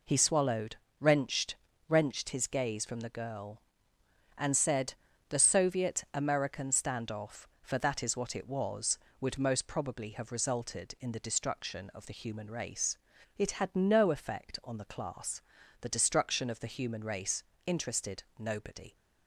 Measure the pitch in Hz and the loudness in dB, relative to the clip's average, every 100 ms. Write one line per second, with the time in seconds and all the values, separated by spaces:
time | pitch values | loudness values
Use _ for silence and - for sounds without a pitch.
0 | - 139 - 156 139 113 110 - _ _ | 2 2 4 4 4 0 -4 -10 _ _
1 | 147 147 123 - - - _ _ - 160 | 6 6 4 -2 -4 -8 _ _ 4 4
2 | 147 - - 131 - 135 123 107 - 117 | 4 -2 -6 -2 -2 0 -2 -2 -6 -6
3 | 113 117 117 107 104 107 _ _ _ _ | -6 -6 -8 -8 -10 -12 _ _ _ _
4 | _ _ _ - 143 139 - 139 131 - | _ _ _ -2 2 4 4 2 0 -8
5 | _ _ _ 143 - 196 185 185 180 - | _ _ _ 4 6 8 6 4 0 -2
6 | - 143 147 143 139 - 135 - 147 123 | -4 0 2 2 0 -2 0 0 0 -2
7 | 113 104 101 - - _ - 131 147 139 | -4 -6 -8 -12 -20 _ -4 2 2 0
8 | 120 - 120 101 107 135 101 104 - - | -2 -2 -4 -6 -4 -4 -2 -2 -2 -2
9 | - _ 131 135 135 131 - 165 139 123 | -6 _ -2 2 2 2 0 -4 -2 -6
10 | 107 107 110 120 - 120 113 - 87 - | -8 -8 -6 -2 0 0 -2 -8 -10 -8
11 | 123 113 113 - 139 - - 90 98 - | -6 -6 -2 -2 -2 -4 -6 -8 -10 -14
12 | - 104 113 107 104 117 92 90 - - | -12 -8 -8 -8 -8 -6 -6 -4 -4 -4
13 | _ - - - 196 - 190 185 190 220 | _ -20 -20 -4 -2 0 0 2 6 6
14 | 196 143 - 104 - - - 113 101 - | 6 2 -4 -8 -10 -14 -8 -10 -8 -8
15 | 95 - - - _ - - _ 120 123 | -8 -8 -8 -10 _ -20 -20 _ -4 0
16 | - 156 - - 127 113 113 - 123 113 | 4 4 2 -2 -2 -4 -6 -4 -4 -4
17 | 110 98 98 - - _ - 175 - - | -4 -4 -2 -4 -6 _ -2 -2 0 -4
18 | 101 95 - - 110 107 - - - _ | -4 -8 -12 -8 -4 -4 -6 -14 -18 _
19 | _ _ | _ _